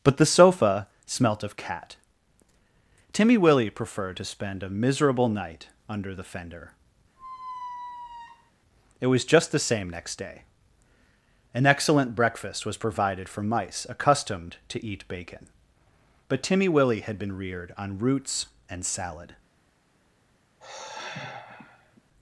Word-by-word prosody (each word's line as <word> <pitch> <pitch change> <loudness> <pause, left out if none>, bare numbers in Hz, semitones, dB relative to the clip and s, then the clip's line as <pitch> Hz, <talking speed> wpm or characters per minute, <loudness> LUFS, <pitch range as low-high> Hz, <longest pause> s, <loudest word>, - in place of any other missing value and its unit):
But 140 -1 +5
the 155 - +7
sofa 155 - +7 0.2
smelt 105 -4 0
of 105 - -9
cat. - - -9 1.2
Timmy 235 +4 +6
Willie 145 - +6
preferred 100 -4 -8
to 100 - -9
spend 95 0 -8
a 95 - -9
miserable 125 +4 +2
night 95 -8 -6 0.2
under 100 -3 -8
the 95 - -12
fender. 85 -3 -14 2.3
It 125 - -3
was 125 -1 +3
just 165 +5 +5
the 150 - +2
same 115 -9 0
next 85 0 -9
day. - - -13 1.1
An 125 +3 +1
excellent 140 -3 +4
breakfast 115 -4 -1
was 105 -2 -6
provided 100 -4 -2
for 105 - -9
mice 115 +3 -3
accustomed 125 -10 0
to 120 -1 -8
eat 105 -4 -10
bacon; 90 -3 -13 0.8
but 135 -1 -1
Timmy 190 +5 +2
Willie 130 - +3
had 110 -4 -9
been 100 -1 -8
reared 90 -2 -10
on 100 -1 -9
roots 135 +3 -1 0.2
and 90 +1 -7
salad. - - -6
110 Hz, 120 wpm, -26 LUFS, 95-135 Hz, 2.3 s, the